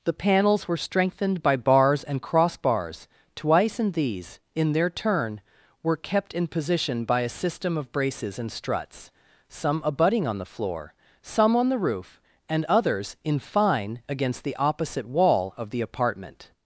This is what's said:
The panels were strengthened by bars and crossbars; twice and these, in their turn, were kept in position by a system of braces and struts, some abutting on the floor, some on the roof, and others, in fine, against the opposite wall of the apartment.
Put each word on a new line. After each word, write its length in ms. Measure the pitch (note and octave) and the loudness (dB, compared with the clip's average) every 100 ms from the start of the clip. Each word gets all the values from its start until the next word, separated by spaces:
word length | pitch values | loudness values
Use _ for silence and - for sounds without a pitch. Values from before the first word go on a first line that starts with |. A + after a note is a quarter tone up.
The 100 | - | -4
panels 540 | D#3+ G3+ F#3+ G#3 G#3 - | 0 2 4 4 2 0
were 100 | E3+ | -4
strengthened 640 | - F#3+ F#3 - G3 F#3 | -2 0 0 0 -2 2
by 140 | D3+ C3+ | 2 2
bars 460 | B2 C3+ C3+ C#3+ | 6 6 6 2
and 180 | - C#3 | -2 -6
crossbars; 840 | - E3 E3+ - C#3 A2 E2+ - - _ _ | 0 2 2 0 0 0 -2 -10 -18 _ _
twice 440 | - D3+ E3 G#3+ - | -6 2 4 4 0
and 140 | G#3+ | -2
these, 460 | E3 C#3 F#2+ F2+ - _ | 0 -2 -4 -10 -18 _
in 160 | D#3+ D#3 | -2 0
their 180 | D3+ F3 | 2 0
turn, 520 | - A3 F3+ A2+ G#2+ _ _ _ _ | -2 0 0 -2 -6 _ _ _ _
were 140 | D#3+ D#3+ | -2 -2
kept 360 | - G3+ - | 0 -2 -2
in 140 | F3 E3+ | -4 -2
position 580 | E3 D3 E3+ - A#2+ | -2 0 0 0 -4
by 160 | A#2 B2 | 0 0
a 80 | A#2+ | 0
system 480 | - F3+ - F3+ D#3+ | -4 -6 -4 -4 -4
of 140 | C3 | -4
braces 480 | D3 C3+ - G#2+ G2 | -2 -2 -2 -8 -6
and 120 | A2+ | -8
struts, 600 | - - G2 D#2 - - _ _ _ _ | -8 -4 -4 -4 -18 -20 _ _ _ _
some 320 | - D3+ D#3 | -4 -2 0
abutting 440 | D3 C#3 E3+ A3+ C#3 | -2 2 2 2 -2
on 100 | G2+ | -4
the 80 | |
floor, 480 | F2+ - G#2 E2 D2+ _ _ _ | -8 -6 -4 -4 -10 _ _ _
some 340 | - - A3 | -6 2 4
on 140 | A#3 B3+ | 4 0
the 80 | B3+ | 0
roof, 440 | E3+ G2 - _ _ _ - | 0 -2 -8 _ _ _ -4
and 160 | D#3 | -2
others, 500 | D#3 G3+ F#3 G2+ G2 - | 2 2 2 -2 -6 -8
in 160 | - D3 | -2 -2
fine, 600 | - G3+ G#3 C3 G2+ A#2+ - | 0 0 2 0 -2 -8 -8
against 340 | C#3 C3 B2 | -4 -2 -2
the 120 | D3 B2+ | -6 -2
opposite 500 | C#3+ - D#3+ C#3 A2+ | -2 0 -4 -4 -4
wall 460 | C#3+ F#3 G#2+ F#2 - | 2 4 4 0 -6
of 120 | G#2+ | -6
the 120 | A#2+ | -4
apartment. 720 | A2 - B2 F#2+ F2+ - - _ | -4 -2 -2 -2 -12 -16 -20 _